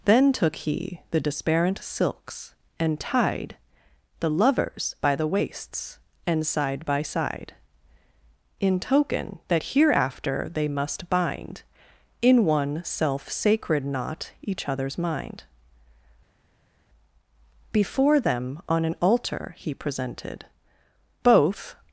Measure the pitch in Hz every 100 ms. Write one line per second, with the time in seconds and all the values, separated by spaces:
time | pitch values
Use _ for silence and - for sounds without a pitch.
0 | - 233 277 262 160 - - 147 50 170
1 | _ 160 151 - - 160 175 190 - -
2 | 156 - - - - _ _ _ 165 156
3 | - 262 196 101 - - _ _ _ _
4 | _ _ 160 156 233 240 95 - - -
5 | 143 139 156 196 160 - - - - -
6 | _ _ - 160 156 156 139 139 151 143
7 | 151 165 151 - - - _ _ _ _
8 | _ _ _ _ _ _ 190 185 - 277
9 | 285 80 - - _ 165 - 269 311 233
10 | 135 - 139 135 - 160 151 143 147 -
11 | 175 180 165 - - - _ _ - _
12 | _ _ 247 254 180 151 143 151 - -
13 | 151 135 - - 208 220 - 151 135 135
14 | 127 156 - _ - 190 - 135 135 -
15 | 170 151 57 - - _ _ _ _ _
16 | _ _ _ _ _ _ _ _ _ _
17 | _ _ _ _ _ _ - 214 202 -
18 | 277 294 185 123 127 151 - 165 160 -
19 | 180 240 - - - - - 139 151 135
20 | 127 117 - - - _ _ _ _ _
21 | _ _ 240 214 151 202 - - _